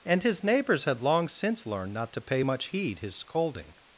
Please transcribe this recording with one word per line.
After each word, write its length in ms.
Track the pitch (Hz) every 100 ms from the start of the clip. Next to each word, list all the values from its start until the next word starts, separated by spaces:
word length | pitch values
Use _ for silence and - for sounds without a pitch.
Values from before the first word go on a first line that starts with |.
And 200 | - 180
his 200 | 233 190
neighbors 420 | 202 254 269 165
had 160 | - 123
long 260 | 131 165 165
since 380 | - 202 226
learned 280 | 113 101 95
not 180 | 104 117
to 80 | -
pay 220 | - 131
much 260 | 135 131 -
heed 340 | 190 175 95
his 160 | 104 -
scolding. 580 | - 160 165 101 71 - -